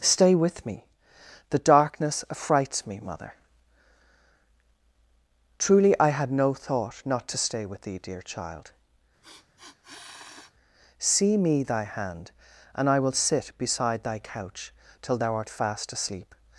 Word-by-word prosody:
Stay 185 -1 +7
with 170 -3 0
me; 105 -5 -10 0.6
the 145 - +2
darkness 150 +1 +4
affrights 140 -6 -1
me, 100 -2 -10
mother."" 95 -6 -13 2.2
Truly 200 0 +6
I 155 - +6
had 140 -2 -2
no 135 0 +2
thought 125 -6 -5
not 130 -3 -3
to - - -6
stay 110 -4 -1
with 100 0 -14
thee, 100 -3 -10
dear 90 0 -12
child. - - -12 2.3
See, 205 +1 +4
me 155 -7 +2
thy 115 -4 -3
hand, 95 -5 -10 0.4
and 135 +1 -1
I 135 0 +4
will 135 -1 0
sit - - +1
beside 120 -2 -1
thy 110 -3 -6
couch - - -12 0.3
till 125 - -2
thou 115 -1 -2
art 110 0 -5
fast 105 -1 -5
asleep." - - -6
130 Hz, 130 wpm, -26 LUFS, 110-150 Hz, 2.3 s, Stay